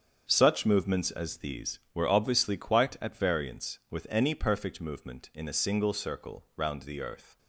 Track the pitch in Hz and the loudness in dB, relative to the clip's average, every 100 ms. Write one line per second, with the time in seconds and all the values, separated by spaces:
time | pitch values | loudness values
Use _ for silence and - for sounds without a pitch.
0 | _ _ - - 135 - 110 101 95 92 | _ _ -2 6 6 6 4 4 4 0
1 | 87 - 82 - 71 62 53 - _ 85 | -2 -4 -6 -6 -8 -6 -8 -12 _ -2
2 | 80 101 117 123 - 98 - 110 135 - | 4 4 4 0 0 -4 2 4 4 -2
3 | 113 - 92 82 69 60 - - _ 82 | -8 0 0 2 -2 -8 -12 -12 _ -8
4 | - 107 139 156 - 101 98 - 80 73 | -2 0 2 2 0 0 -2 -6 -8 -8
5 | 64 64 - 76 78 - 98 104 104 101 | -10 -14 -14 -8 -4 -2 0 2 2 0
6 | - 71 - 50 _ - 78 73 67 71 | -4 -6 -8 -14 _ -4 -2 -2 -8 -8
7 | 64 57 - _ | -8 -10 -18 _